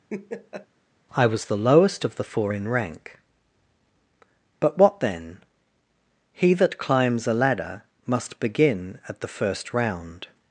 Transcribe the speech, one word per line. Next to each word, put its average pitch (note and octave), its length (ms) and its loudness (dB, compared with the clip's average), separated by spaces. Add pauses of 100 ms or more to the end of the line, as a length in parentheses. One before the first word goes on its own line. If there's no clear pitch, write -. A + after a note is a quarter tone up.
(1160)
I B2+ 100 6
was A2 200 0
the G#2 120 -2
lowest D3 460 4
of A2 120 -4
the - 80 -6
four G#2 300 -4
in G2+ 160 -6
rank A2 500 -6 (1400)
but D3+ 180 0
what F#3+ 220 6
then? E2+ 400 -4 (920)
he F3+ 220 2
that F3+ 240 2
climbs B2 500 0
a A2+ 40 0
ladder A2 500 -2 (240)
must - 340 -4
begin A2 680 0
at - 140 -12
the - 80 -8
first - 440 -4
round." F2+ 540 -4 (240)